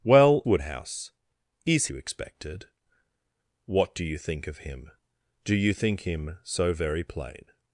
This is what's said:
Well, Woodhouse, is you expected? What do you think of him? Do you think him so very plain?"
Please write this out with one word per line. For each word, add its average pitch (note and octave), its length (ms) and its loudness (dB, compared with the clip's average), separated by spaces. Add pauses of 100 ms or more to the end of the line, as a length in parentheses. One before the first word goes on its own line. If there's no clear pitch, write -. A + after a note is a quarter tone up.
Well, C#3 420 6
Woodhouse, D2+ 680 -2 (520)
is D#3+ 240 2
you C#2 60 -8
expected? - 680 -12 (1000)
What F#2+ 300 0
do F2+ 80 -6
you D#2 140 -4
think D#2 320 -8
of - 160 -14
him? C2+ 260 -14 (540)
Do G#2 100 2
you G2+ 180 2
think G#2+ 300 -2
him D#2+ 400 -6
so F2+ 320 -2
very D#2+ 300 -4
plain?" - 400 -12 (300)